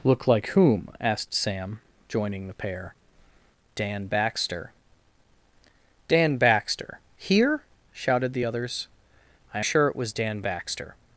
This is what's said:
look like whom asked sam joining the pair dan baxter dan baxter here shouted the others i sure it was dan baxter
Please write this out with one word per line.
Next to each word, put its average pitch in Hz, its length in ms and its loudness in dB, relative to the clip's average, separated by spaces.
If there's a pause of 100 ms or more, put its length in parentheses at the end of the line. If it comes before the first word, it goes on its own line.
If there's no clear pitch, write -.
look 131 240 4
like 113 200 4
whom 151 420 4 (100)
asked 113 320 -2
sam 98 480 -4 (280)
joining 101 400 -4
the 92 80 -12
pair 90 400 -8 (800)
dan 101 320 -4
baxter 104 680 -4 (1300)
dan 160 300 4
baxter - 640 2 (160)
here 262 460 2 (300)
shouted 127 400 0
the 123 120 -2
others 120 440 -6 (640)
i 107 100 -4
sure 147 280 2
it - 60 -6
was 113 180 -6
dan 107 260 -4
baxter 90 560 -6 (200)